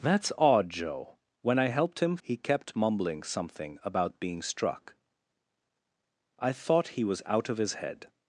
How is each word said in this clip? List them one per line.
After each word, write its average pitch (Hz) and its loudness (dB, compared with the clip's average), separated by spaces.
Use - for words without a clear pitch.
"That's 185 2
odd, 113 6
Joe. 80 -8
When 127 4
I 131 2
helped 147 0
him 175 2
he 123 -4
kept - -2
mumbling 98 0
something 78 -8
about 92 -2
being 87 -4
struck. - -6
I 127 0
thought 160 0
he 123 -4
was 98 0
out 110 0
of 110 -4
his 104 -2
head." - -10